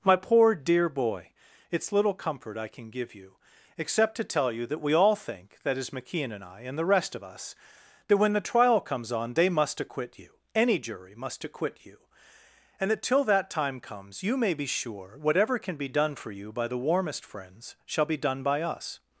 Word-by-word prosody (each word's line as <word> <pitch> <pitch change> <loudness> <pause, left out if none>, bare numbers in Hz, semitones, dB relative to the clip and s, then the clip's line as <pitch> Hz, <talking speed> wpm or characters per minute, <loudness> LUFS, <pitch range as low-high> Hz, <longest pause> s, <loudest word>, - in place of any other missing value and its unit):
"My 190 -1 +8
poor, 225 +4 +6
dear 170 +2 +3
boy, 115 - -3 0.4
it's 170 +4 -3
little 205 -1 +3
comfort 140 - -6
I 110 0 -5
can 115 +1 -15
give 125 +1 -7
you, 95 -2 -19 0.4
except 220 +8 +2
to 225 - -1
tell 145 - 0
you 120 +1 -5
that 150 +6 -5
we 150 +1 +2
all 200 +5 +7
think, 100 - -12
that 130 - 0
is 135 - -5
McKeon 130 0 -5
and 100 -1 -11
I, 90 +4 -16
and 130 +2 -8
the 165 - 0
rest 195 0 +3
of - - -9
us, - - -11 0.5
that 205 - +6
when 210 +1 +4
the 210 - +2
trial 235 +2 +5
comes 120 -6 -5
on 115 +1 -3
they 170 +2 +6
must 150 -5 +1
acquit - - -7
you - - -19 0.2
any 225 +1 +4
jury 105 -5 -10
must 125 +2 -7
acquit - - -6
you; - - -21 0.8
and 195 +2 0
that 220 - -1
till 275 +3 +4
that 195 -5 +3
time 140 -5 -2
comes, 100 - -12
you 230 +7 +1
may 215 -9 +2
be 145 -1 -4
sure 110 -3 -5
whatever 195 - +3
can 185 -5 -6
be 140 -2 -4
done 150 +2 +1
for 110 - -10
you 100 +1 -11
by 120 +2 -2
the 125 +1 -4
warmest 160 +3 0
friends, 95 +4 -14
shall 155 - +1
be 155 0 -2
done 130 -1 -2
by 140 +3 0
us. 170 - -5
150 Hz, 215 wpm, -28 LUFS, 120-190 Hz, 0.8 s, My